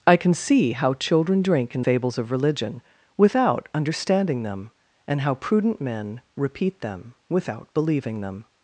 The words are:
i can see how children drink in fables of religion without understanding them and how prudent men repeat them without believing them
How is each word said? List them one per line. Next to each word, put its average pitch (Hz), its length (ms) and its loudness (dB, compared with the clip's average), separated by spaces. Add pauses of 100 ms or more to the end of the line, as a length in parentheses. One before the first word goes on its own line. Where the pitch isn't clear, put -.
i 175 100 8
can 175 160 2
see 185 380 2
how 131 240 0
children 170 480 0
drink 151 320 0
in 127 80 -2
fables 123 360 0
of 113 100 -6
religion 131 500 -2 (380)
without 208 560 2
understanding 156 680 0
them 101 260 -8 (380)
and 143 140 -2
how 139 120 0
prudent 214 480 0
men 110 400 -6 (140)
repeat 143 460 -4
them 104 340 -10 (120)
without 156 460 -4
believing 147 460 -2
them 98 260 -8 (180)